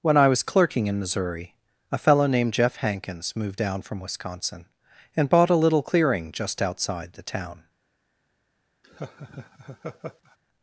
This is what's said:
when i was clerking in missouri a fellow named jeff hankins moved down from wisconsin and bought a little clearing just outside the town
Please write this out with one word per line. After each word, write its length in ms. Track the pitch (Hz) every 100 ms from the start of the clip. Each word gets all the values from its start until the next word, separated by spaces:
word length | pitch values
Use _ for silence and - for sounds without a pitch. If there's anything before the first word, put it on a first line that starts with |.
when 160 | 165 151
i 120 | 139
was 120 | 127
clerking 460 | - 196 170 131 104
in 100 | 101
missouri 580 | 92 - 90 85 85 _ _ _ _
a 60 | 131
fellow 280 | - 147
named 300 | 143 127 120
jeff 220 | 110 123 -
hankins 580 | 110 98 - 87 -
moved 240 | - 104 95
down 240 | 104 98
from 180 | - 101
wisconsin 640 | 90 - 92 90 - 85 - _ _ _ _
and 140 | - 143
bought 220 | 170 175
a 80 | 170
little 260 | 160 156
clearing 520 | - 170 156 98 80
just 280 | - 104 -
outside 540 | 95 90 - 87 85
the 80 | -
town 420 | - 101 87 - _ _ _ _ _ _ _ _ _ _ _ _ _ - 147 - 139 - - _ - 127 160 - 165 _ _ _ _ _